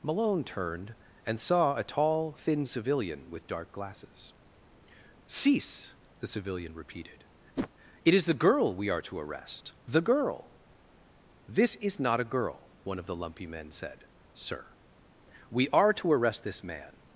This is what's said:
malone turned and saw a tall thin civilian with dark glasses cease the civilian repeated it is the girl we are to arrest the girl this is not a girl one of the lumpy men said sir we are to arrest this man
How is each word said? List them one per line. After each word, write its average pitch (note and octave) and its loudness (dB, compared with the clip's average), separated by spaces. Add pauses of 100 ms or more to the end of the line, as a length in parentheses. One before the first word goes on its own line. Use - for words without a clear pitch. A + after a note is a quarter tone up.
malone F#3 0
turned F#2 -6 (300)
and A2+ 0
saw E3 4
a A#2 -2
tall D#3 0
thin D3 0
civilian G#2+ -2
with E2 -10
dark E2+ -8
glasses - -12 (960)
cease - 2 (240)
the - -6
civilian F2+ -6
repeated - -14 (760)
it E3 8
is F#3 4
the D3+ 0
girl F#3 4
we G2+ -2
are F2 0
to F2+ -8
arrest D2 -10 (120)
the C#3 2
girl A3+ 0 (880)
this G3+ 2
is G3+ -2
not B2 2
a A2+ -4
girl G#2+ -4
one F#2+ -4
of F2 -8
the F#2 -4
lumpy E2+ -8
men D#2+ -12
said - -10 (260)
sir - -8 (760)
we B2+ 2
are G3+ 6
to F3+ 0
arrest A#2+ 4
this - -6
man D#2 -10 (120)